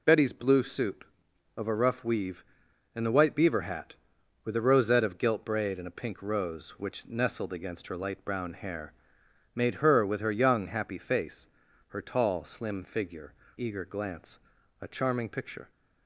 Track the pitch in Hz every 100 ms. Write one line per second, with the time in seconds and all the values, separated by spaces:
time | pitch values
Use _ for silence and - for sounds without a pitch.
0 | - 156 135 - 123 135 117 - 110 -
1 | - _ _ _ _ - 107 110 127 123
2 | 117 113 92 90 _ _ _ _ _ 117
3 | 113 127 151 - 160 113 85 85 - -
4 | _ _ _ _ 113 110 117 135 110 120
5 | 110 87 117 107 - 107 104 92 87 -
6 | 117 98 101 107 90 80 - - 98 -
7 | - 113 120 - 98 90 90 87 - 90
8 | 98 98 - 98 90 85 98 82 76 _
9 | _ _ _ _ _ - 123 98 156 131
10 | 98 101 107 104 131 117 90 110 104 90
11 | - 127 78 - - _ _ _ _ 104
12 | - 127 113 90 78 - 113 98 87 113
13 | 98 80 73 _ - - 120 98 87 98
14 | 101 82 - - _ _ _ _ 101 -
15 | 131 123 113 - - - - _ _ _